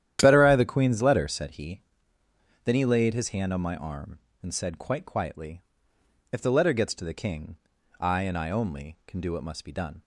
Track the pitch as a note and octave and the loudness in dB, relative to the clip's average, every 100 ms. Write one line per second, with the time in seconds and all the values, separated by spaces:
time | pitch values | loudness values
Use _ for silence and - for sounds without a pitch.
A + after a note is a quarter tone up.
0 | _ - C#3 C#3+ C#3+ C3+ A#2+ C#3+ C3 A2 | _ 6 8 10 8 6 4 2 2 4
1 | C3 C3 C#2+ - C#2 - D2+ F#2+ _ _ | 4 2 0 -8 -10 -10 -12 -12 _ _
2 | _ _ _ _ _ _ - B2 C3 A#2 | _ _ _ _ _ _ -2 0 2 4
3 | A2+ A2 A2+ F#2+ F#2+ F#2 F2 F2 D2+ C#2+ | 2 0 -4 -4 -2 -2 -4 -6 -8 -10
4 | - - _ _ F2+ - F2+ E2 - C#3 | -12 -16 _ _ -10 -6 -8 -8 -8 -8
5 | - A2 E2+ - D#2 F2 _ _ _ _ | -6 -6 -6 -8 -14 -14 _ _ _ _
6 | _ _ _ - B2+ C3+ F3 A#2 - - | _ _ _ -4 0 2 2 0 -2 -4
7 | E2+ - A2 D#2 D#2 E2+ _ _ _ _ | -10 -6 -6 -8 -10 -18 _ _ _ _
8 | F2+ F2+ F#2+ F2 D#2+ G#2 G#2+ C#2+ C#2+ E2 | -2 -2 -2 -4 -4 -4 -4 -8 -12 -18
9 | - F#2 E2+ E2+ D#2 D2+ - D#2 E2 E2 | -12 -8 -6 -6 -8 -12 -10 -8 -8 -10